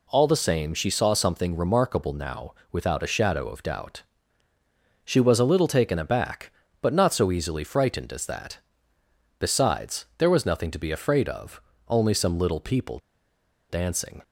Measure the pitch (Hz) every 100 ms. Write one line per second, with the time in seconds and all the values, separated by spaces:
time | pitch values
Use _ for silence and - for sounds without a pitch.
0 | _ 131 147 160 - 82 76 82 101 -
1 | 107 104 98 85 90 82 87 120 127 -
2 | 76 71 69 64 - - _ 87 87 76
3 | 76 - 104 78 58 55 80 50 - -
4 | _ _ _ _ _ _ _ _ _ _
5 | - 131 123 113 123 185 170 131 113 85
6 | 78 78 71 - - _ _ _ 123 156
7 | 190 - 98 87 82 78 76 139 131 -
8 | 62 65 - - - - _ _ _ _
9 | _ _ _ _ 87 - 127 60 53 -
10 | - - 170 170 95 82 87 80 80 78
11 | - 143 95 55 - - _ _ _ 117
12 | 110 101 98 85 90 80 - 131 - 57
13 | _ _ _ _ _ _ _ 85 90 85
14 | - - -